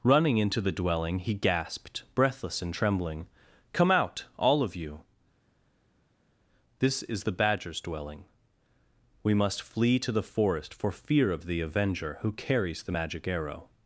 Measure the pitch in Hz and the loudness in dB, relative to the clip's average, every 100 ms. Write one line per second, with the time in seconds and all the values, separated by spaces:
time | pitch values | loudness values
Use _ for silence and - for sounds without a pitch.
0 | 120 143 165 113 104 113 95 85 87 82 | 6 6 6 4 2 0 -2 0 0 0
1 | 82 92 92 101 98 85 80 - - - | 0 -2 -2 0 2 0 -2 -12 -12 -16
2 | - - 135 - 85 - 87 85 110 95 | -6 2 2 0 -8 -6 -6 0 0 2
3 | 85 78 85 _ - _ _ - 175 185 | -2 -6 -10 _ -20 _ _ 2 4 4
4 | 101 - - - 123 147 110 87 78 76 | 0 -6 -16 0 2 4 0 -4 -8 -10
5 | - _ _ _ _ _ _ _ _ _ | -18 _ _ _ _ _ _ _ _ _
6 | _ _ _ _ _ _ _ _ 131 - | _ _ _ _ _ _ _ _ 0 0
7 | - 104 107 90 107 104 85 82 - 78 | -6 -4 -4 0 0 0 -4 -8 -6 -6
8 | 73 76 90 _ _ _ _ _ _ _ | -8 -12 -18 _ _ _ _ _ _ _
9 | _ _ 107 104 101 - - - 117 123 | _ _ 2 2 2 -2 -8 0 2 2
10 | - 110 - - 104 80 - - 104 - | 2 -2 -2 0 2 2 -6 -4 -4 -4
11 | - 151 113 80 85 85 80 101 101 87 | 0 2 4 0 -2 -2 0 0 0 0
12 | 78 73 110 - - 131 90 80 - 85 | -6 -4 -4 -4 -2 0 0 -6 -4 -4
13 | 80 82 92 90 76 71 - _ | -4 -6 -4 -4 -4 -10 -16 _